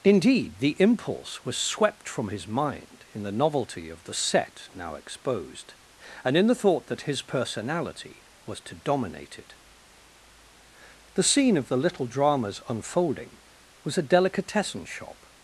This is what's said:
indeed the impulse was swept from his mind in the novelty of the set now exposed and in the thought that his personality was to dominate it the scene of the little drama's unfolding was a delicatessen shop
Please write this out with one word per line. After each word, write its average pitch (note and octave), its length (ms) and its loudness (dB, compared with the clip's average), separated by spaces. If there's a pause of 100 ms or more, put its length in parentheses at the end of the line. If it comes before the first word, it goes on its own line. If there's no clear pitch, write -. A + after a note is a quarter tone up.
indeed G3 540 6
the C#3+ 240 0
impulse F#3 640 2
was B2+ 120 -4
swept - 520 -2
from A2+ 200 -4
his F#2 180 -8
mind B2 640 -6
in A2 80 -8
the G2+ 100 -6
novelty A#2 560 -2
of E2 160 -16
the - 120 -12
set - 580 -2
now E2+ 220 -10
exposed D#2 800 -8 (480)
and C3 120 0
in F#3+ 120 6
the A#3+ 100 4
thought E3+ 300 2
that - 160 -6
his C#3 180 -4
personality C3 1000 -6 (240)
was G#2 140 -10
to - 140 -16
dominate F2 600 -6
it - 180 -20 (1600)
the F#3 100 2
scene C4 320 6
of C3 140 0
the B2+ 80 0
little C#3+ 300 0
drama's B2+ 640 0
unfolding C3 720 -4 (440)
was D#3 140 -4
a F3 40 0
delicatessen F3+ 840 0
shop - 400 -14 (180)